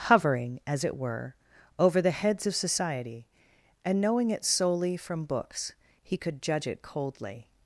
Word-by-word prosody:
Hovering, 130 - +5
as 145 0 -2
it - - -1
were, 130 0 -6 0.4
over 185 +2 +6
the 185 - +5
heads 210 +3 0
of 200 - 0
society, 125 -12 -1 0.6
and 190 +2 +2
knowing 230 +2 +3
it 205 - -3
solely 180 -1 +3
from 170 -2 -6
books, 140 -3 -4 0.3
he 185 - -4
could 165 -6 -6
judge 155 -1 -1
it - - -6
coldly. 125 -6 -8
165 Hz, 155 wpm, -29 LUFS, 130-185 Hz, 0.6 s, over